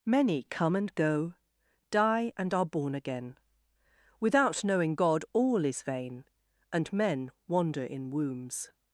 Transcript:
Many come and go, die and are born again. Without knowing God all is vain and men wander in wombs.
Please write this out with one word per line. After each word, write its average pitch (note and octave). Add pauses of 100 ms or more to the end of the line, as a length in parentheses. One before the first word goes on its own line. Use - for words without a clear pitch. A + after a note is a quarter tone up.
Many A3+
come E3+
and G3+
go, D#3 (560)
die A3
and F#3
are F#3
born C#3+
again. B2+ (840)
Without A#3+
knowing F3+
God D#3+
all A#3
is C3+
vain B2+ (480)
and E3
men D#3 (160)
wander E3
in C3
wombs. C3 (240)